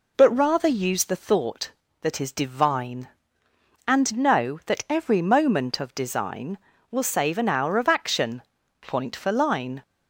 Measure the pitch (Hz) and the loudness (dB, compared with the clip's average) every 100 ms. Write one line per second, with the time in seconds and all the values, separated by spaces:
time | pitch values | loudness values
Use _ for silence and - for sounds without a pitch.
0 | _ - 269 247 294 330 320 233 185 185 | _ 6 6 6 2 2 2 2 0 0
1 | - 185 - 202 117 - - _ _ _ | -2 -4 0 0 0 -8 -14 _ _ _
2 | 156 - 135 - 135 127 147 131 123 123 | -6 -4 -8 -4 -6 2 2 2 -4 -10
3 | 131 _ _ _ _ _ _ _ - 269 | -12 _ _ _ _ _ _ _ 0 2
4 | 262 220 277 190 120 151 - - - 311 | 2 0 2 2 0 -6 -6 -6 -2 -4
5 | - 196 175 262 302 165 127 - 131 - | 2 0 4 4 4 0 -2 -6 -8 -6
6 | 127 127 98 98 135 196 _ _ _ 247 | -4 -4 -6 -8 -10 -12 _ _ _ -4
7 | 254 175 147 170 226 139 143 208 247 320 | -2 0 0 0 0 0 0 0 2 0
8 | - - 120 120 _ _ _ _ - 131 | -2 -2 -2 -4 _ _ _ _ -6 -4
9 | 131 - 196 226 302 170 127 135 _ _ | -4 -6 -2 0 0 -2 -4 -10 _ _